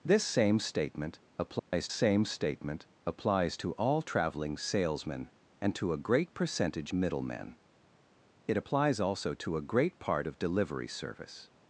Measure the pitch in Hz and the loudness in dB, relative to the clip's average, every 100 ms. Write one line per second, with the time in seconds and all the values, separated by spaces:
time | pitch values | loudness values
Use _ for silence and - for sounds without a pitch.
0 | 147 214 - - 104 110 - - 73 - | 4 4 4 4 6 4 2 -2 -2 -2
1 | 76 - _ - 87 - _ 127 - - | -8 -8 _ -6 -4 -4 _ -2 -2 2
2 | 113 101 107 - 78 69 71 80 - _ | 4 6 2 0 -2 -2 -6 -8 -10 _
3 | - - 107 98 85 - 90 - 117 151 | -6 -2 2 2 2 0 -6 -2 0 0
4 | - 104 80 73 76 73 - 104 85 73 | 0 0 0 -2 -4 -4 -2 0 0 -2
5 | - 67 64 _ _ _ 101 - 95 78 | -4 -8 -10 _ _ _ -2 0 -2 -2
6 | 69 123 175 - 175 - 87 82 73 90 | 2 2 0 -4 -4 0 -2 -2 -2 0
7 | 90 73 64 60 50 - _ _ _ _ | 0 0 -4 -6 -10 -16 _ _ _ _
8 | _ _ _ _ - 101 - 139 147 110 | _ _ _ _ -2 -2 0 2 2 2
9 | 95 98 82 71 - 80 71 113 170 - | 2 0 -4 -4 -2 -2 0 2 2 -2
10 | - 78 76 69 90 95 80 69 58 - | -2 0 -2 -2 0 2 0 -2 -6 -8
11 | 65 - - - - _ | -10 -10 -16 -18 -20 _